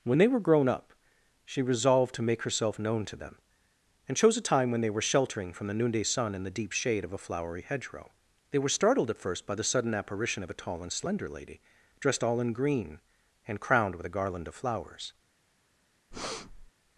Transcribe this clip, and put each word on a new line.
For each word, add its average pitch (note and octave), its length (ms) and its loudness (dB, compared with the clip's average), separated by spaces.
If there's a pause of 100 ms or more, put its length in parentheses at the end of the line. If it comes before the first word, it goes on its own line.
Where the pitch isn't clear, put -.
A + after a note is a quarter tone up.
When A#2+ 140 4
they F#3+ 120 8
were B3+ 120 4
grown D3+ 300 6
up - 240 -4 (500)
she - 180 -4
resolved B2+ 540 4
to A#2+ 60 -4
make A2+ 220 0
herself A2+ 360 -2
known G#2+ 240 0
to - 140 -10
them, D2 200 -14 (680)
and C3 80 -2
chose A3+ 220 6
a G#3+ 40 -4
time B2+ 300 4
when A#2 80 2
they A2 100 2
were G#2 120 0
sheltering A2+ 500 0
from G2+ 160 -8
the G2+ 60 -4
noonday A2+ 300 0
sun G#2+ 300 -2
in F#2+ 100 -6
the F#2+ 60 -6
deep G2+ 220 -6
shade G#2+ 320 -2
of F2+ 80 -8
a F#2+ 60 -8
flowery E2+ 440 -6
hedgerow. - 500 -10 (400)
They C#3+ 80 2
were C3+ 100 0
startled G3+ 400 4
at G#2 80 -4
first - 280 -4
by G2+ 100 -4
the G#2+ 80 -4
sudden A#2 300 0
apparition G#2 480 -4
of F2 100 -10
a - 100 -10
tall F2 240 -6
and F2 80 -10
slender E3+ 360 -4
lady, C#2+ 320 -12 (380)
dressed - 240 0
all A#2+ 180 2
in A#2+ 120 0
green, A2+ 480 -2 (480)
and G#2 120 -6
crowned G#2+ 360 2
with E2+ 100 -10
a F2 100 -8
garland F#2 320 -2
of E2 60 -10
flowers. - 600 -6 (1800)